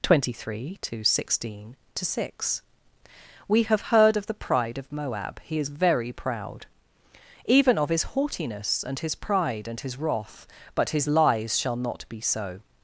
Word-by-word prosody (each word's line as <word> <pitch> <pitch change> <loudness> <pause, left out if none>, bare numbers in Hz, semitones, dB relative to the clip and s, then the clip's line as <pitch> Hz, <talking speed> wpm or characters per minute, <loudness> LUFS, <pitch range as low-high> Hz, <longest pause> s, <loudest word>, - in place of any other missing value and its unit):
Twenty 135 -9 +3
three 120 - -7
to 115 -1 -6
sixteen 105 +1 +1 0.2
to - - -3
six - - -2 0.8
We 220 +3 +5
have 215 -1 0
heard 215 -1 +8
of 205 - -3
the 220 - -4
pride 125 - -1
of 135 +1 -13
Moab; 140 -8 -5
he 155 0 -4
is 145 -2 -1
very 145 -5 +2
proud: 120 -5 -7 0.8
even 255 -1 +6
of 150 +1 0
his 165 -1 +3
haughtiness, 160 - -1
and 135 +1 -5
his 160 -2 -2
pride, 165 - -1
and 115 0 -7
his 130 -2 -6
wrath: 140 -9 -4 0.3
but - - 0
his 145 -1 +2
lies 115 -8 +3
shall 120 - 0
not 120 0 -5
be 110 -1 -11
so. 100 -4 -1
135 Hz, 165 wpm, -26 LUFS, 115-175 Hz, 0.8 s, heard